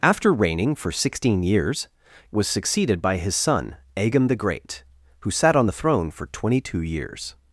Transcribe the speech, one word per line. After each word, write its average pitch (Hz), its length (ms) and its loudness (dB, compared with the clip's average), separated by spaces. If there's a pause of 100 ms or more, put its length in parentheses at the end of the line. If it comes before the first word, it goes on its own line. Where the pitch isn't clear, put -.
After 190 300 4
reigning 101 400 2
for 92 180 -4
sixteen - 520 0
years, 95 440 0 (460)
Was 104 160 0
succeeded 110 520 0
by 95 140 0
his 92 180 -2
son, 85 440 -2 (180)
Agum 120 320 2
the 127 80 2
Great, - 480 -6 (360)
who - 120 -4
sat 160 240 2
on 127 120 6
the 101 60 2
throne 104 380 0
for 76 160 -10
twenty 120 340 -2
two 90 220 -6
years. 80 540 -8 (180)